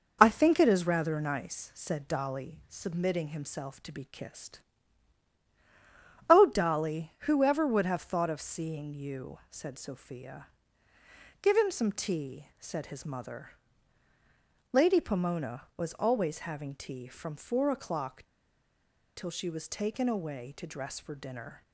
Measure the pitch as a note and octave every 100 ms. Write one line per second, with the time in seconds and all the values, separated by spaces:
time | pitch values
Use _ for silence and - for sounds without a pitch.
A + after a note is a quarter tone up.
0 | _ - A3 - D#4 D#4+ C#4+ F#3 E3+ E3+
1 | D#3+ D#3 D3 C#3 - - - - - D#3
2 | C#3 C#3+ C3+ C3+ C3 D#3 - - G3 E3
3 | F#3 F3 D3+ D3+ C#3 - C#3 - - C#3+
4 | C3 - A#2+ - - - _ _ _ _
5 | _ _ _ _ _ _ _ - - -
6 | - - - F4 F4+ - E3+ D#3 D#3+ D#3
7 | D#3+ _ - D4 C4+ C#4+ D4+ A3 F#3 F3
8 | - F3 E3+ D3+ - - D#3+ D#3 D3 C#3+
9 | C#3 C3+ C3 C3+ _ - D3+ B2+ - B2+
10 | - B2 C3 C#3+ C#3+ _ _ _ _ _
11 | - - - _ G4 G#4 G#4 - G#3+ -
12 | - E3 C3+ C#3+ D3 _ - E3+ C#3 C#3+
13 | D3+ C3 A#2+ A#2+ - - _ _ _ _
14 | _ _ _ _ _ _ _ B3+ F4 F4+
15 | - F#3+ F3 F3 B2+ B2+ - - E3 -
16 | A3 B3 E3 D3+ - D3 C#3+ C#3 - B2+
17 | B2 - E3 D3+ - A#3+ C#4+ C4 - D#3+
18 | C3 - - _ _ _ _ _ _ _
19 | _ - F3+ - F3+ D#3+ - - G#3 -
20 | B3+ G#3+ D#3+ C#3 B2 - D#3 - C3+ -
21 | - C#3+ C3+ B2+ A#2 - _